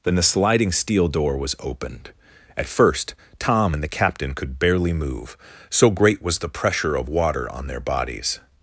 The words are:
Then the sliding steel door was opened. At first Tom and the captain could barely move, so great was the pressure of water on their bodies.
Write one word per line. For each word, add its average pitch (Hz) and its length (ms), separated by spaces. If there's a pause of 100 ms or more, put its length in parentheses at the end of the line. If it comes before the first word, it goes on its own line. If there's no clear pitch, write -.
Then 90 120
the 87 80
sliding 104 480
steel 92 360
door 73 300
was 69 220
opened. 62 520 (460)
At - 80
first - 500 (240)
Tom 107 360
and 76 100
the 73 60
captain 80 460
could 65 240
barely 87 340
move, 65 440 (320)
so - 220
great 101 300
was 87 180
the 85 100
pressure 82 460
of 65 140
water 76 420
on 65 160
their 64 140
bodies. 64 600 (220)